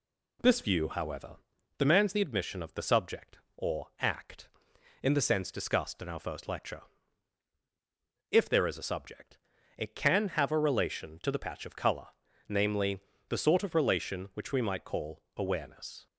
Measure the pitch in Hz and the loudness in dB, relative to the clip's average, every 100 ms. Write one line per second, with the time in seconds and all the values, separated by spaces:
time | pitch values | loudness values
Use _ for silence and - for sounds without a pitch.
0 | _ _ _ _ - 240 - 87 78 87 | _ _ _ _ 4 4 2 0 0 -2
1 | 78 71 - - _ _ _ _ 139 175 | -4 -6 -10 -18 _ _ _ _ 4 4
2 | 208 208 175 107 - 95 82 - - 117 | 4 0 0 0 -2 -6 -6 -6 2 2
3 | 92 92 - - _ - 90 76 71 _ | 2 -12 -12 -20 _ -4 -2 -2 -6 _
4 | 117 80 - - - _ _ _ _ _ | -4 -4 -12 -20 -20 _ _ _ _ _
5 | 135 143 - 104 92 - - 98 82 - | 0 0 2 0 0 -8 -2 -2 -2 -8
6 | 87 82 - 78 - 87 - 78 - _ | -8 -6 -6 -6 -6 -6 -6 -14 -16 _
7 | _ _ _ _ _ _ _ _ _ _ | _ _ _ _ _ _ _ _ _ _
8 | _ _ _ 196 - 110 87 - - 82 | _ _ _ 2 4 2 2 -2 -4 -6
9 | - - - - _ _ _ - 110 - | -6 -18 -20 -20 _ _ _ -8 -8 0
10 | 147 185 208 160 139 151 151 120 85 - | 2 2 2 0 2 4 4 4 2 -2
11 | 78 80 - 135 90 73 - - 117 76 | -10 -4 -2 -2 -4 -8 -12 2 2 2
12 | - _ _ _ - 101 104 104 101 98 | -6 _ _ _ -2 0 2 2 0 -2
13 | _ _ _ 113 - 180 190 165 127 90 | _ _ _ 0 2 2 2 2 2 2
14 | - 92 95 - - 135 110 95 - 92 | 0 -6 -6 -8 -2 0 0 -2 -4 -6
15 | 76 82 _ - 95 87 71 - - - | -4 -10 _ -6 -2 -2 -4 -14 -16 -16
16 | - | -20